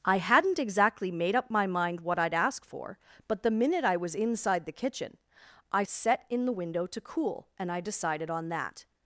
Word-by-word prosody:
"I 190 +1 +4
hadn't 330 - +5
exactly 205 -6 +2
made 170 +5 0
up 255 -1 +1
my 210 -2 +2
mind 175 -2 -1
what 175 +1 -2
I'd 165 0 +1
ask 260 +11 +1
for, - - -12 0.3
but 220 -3 -2
the 230 - +3
minute 260 +11 +2
I 185 - +4
was 175 -1 -4
inside 210 -6 0
the 160 - -8
kitchen, 260 - -6 0.5
I 200 +1 +3
set 225 +3 +2
in 245 +1 -1
the 250 - +1
window 175 -4 -4
to 205 +5 -8
cool 325 -2 -4
and 185 -2 -5
I 175 0 -3
decided 165 -5 -2
on 165 0 -4
that. 165 -2 -6
190 Hz, 205 wpm, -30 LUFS, 175-230 Hz, 0.5 s, hadn't